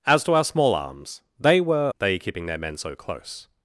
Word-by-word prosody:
As 145 +2 +5
to 170 - +1
our 155 -1 +5
small 150 -3 +2
Arms, 70 +1 -8 0.2
they 165 +5 +6
were 155 -5 0
they 95 -2 0
keeping 85 0 -8
their 80 -1 -5
Men 80 -2 -8
so - - -8
close. - - -12
135 Hz, 215 wpm, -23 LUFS, -, 0.2 s, they